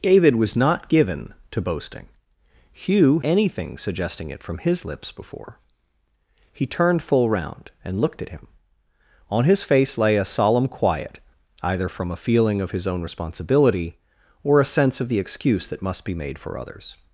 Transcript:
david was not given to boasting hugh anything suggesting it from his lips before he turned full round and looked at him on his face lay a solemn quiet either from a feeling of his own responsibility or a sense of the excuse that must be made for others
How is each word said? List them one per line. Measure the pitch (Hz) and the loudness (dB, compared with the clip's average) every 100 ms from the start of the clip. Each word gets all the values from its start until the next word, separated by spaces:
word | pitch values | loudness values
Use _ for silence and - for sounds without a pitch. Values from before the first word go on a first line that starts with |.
david | 190 190 165 | 6 6 6
was | 117 110 | 4 0
not | 120 135 170 - | 2 2 0 2
given | 160 104 76 - - _ | 2 2 -2 -10 -18 _
to | - | -6
boasting | 90 76 - - - _ _ _ _ _ _ | -4 -6 -8 -16 -20 _ _ _ _ _ _
hugh | - - 202 143 156 | -10 0 4 4 4
anything | 143 185 208 - 78 64 | 2 2 0 -2 -10 -8
suggesting | - 85 85 - 78 | -6 -4 -6 -6 -10
it | 71 | -10
from | - 85 | -10 -4
his | 170 175 - | -2 -2 -6
lips | 73 - | -10 -12
before | - - - - 113 _ _ _ _ _ _ _ _ _ | -16 -16 -16 -16 -20 _ _ _ _ _ _ _ _ _
he | - 131 | -6 -6
turned | - 175 170 | 0 2 2
full | - 135 117 | 2 2 4
round | 101 76 - - _ | 0 -4 -12 -20 _
and | 85 95 | -6 -2
looked | 110 - | -2 -4
at | - | -12
him | 82 - _ _ _ _ _ _ _ _ | -12 -18 _ _ _ _ _ _ _ _
on | 107 | 0
his | 139 196 | 2 2
face | - 135 135 - | 4 2 2 0
lay | 110 107 | 2 2
a | |
solemn | 95 - 104 120 131 | 0 0 2 2 0
quiet | - 98 78 - - _ _ _ _ | 0 0 0 -8 -16 _ _ _ _
either | 87 92 90 | -4 -2 -4
from | - 87 | -4 -6
a | 85 | -4
feeling | - 117 110 101 | 0 2 4 0
of | 92 | -2
his | 95 95 | -4 -2
own | 90 | -4
responsibility | 80 - 82 - 85 139 135 92 82 - _ _ _ _ | -6 -6 -8 -8 0 4 4 2 -4 -10 _ _ _ _
or | 143 143 | 2 2
a | 135 | 4
sense | - 139 - | 2 2 0
of | 127 | -2
the | 110 | -2
excuse | 92 - 139 98 - | -2 -2 0 0 -2
that | - | -6
must | 95 92 - | -6 -6 -6
be | |
made | 85 71 - | -6 -6 -8
for | - - | -10 -10
others | - - - - _ | -10 -14 -18 -20 _